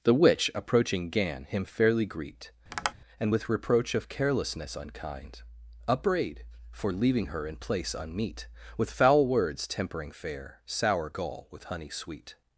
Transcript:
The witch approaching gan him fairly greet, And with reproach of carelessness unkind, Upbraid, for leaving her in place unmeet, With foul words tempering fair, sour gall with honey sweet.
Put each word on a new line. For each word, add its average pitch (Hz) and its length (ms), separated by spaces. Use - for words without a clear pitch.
The 117 120
witch 131 400
approaching 98 560
gan 80 320
him 98 200
fairly 113 440
greet, - 440
And 107 140
with 107 180
reproach 117 480
of 107 140
carelessness 87 680
unkind, 69 680
Upbraid, 139 580
for - 180
leaving 110 360
her 76 200
in 78 80
place - 400
unmeet, 82 520
With 113 140
foul 139 360
words 98 380
tempering 82 460
fair, 69 540
sour 92 440
gall - 440
with - 140
honey 82 240
sweet. - 460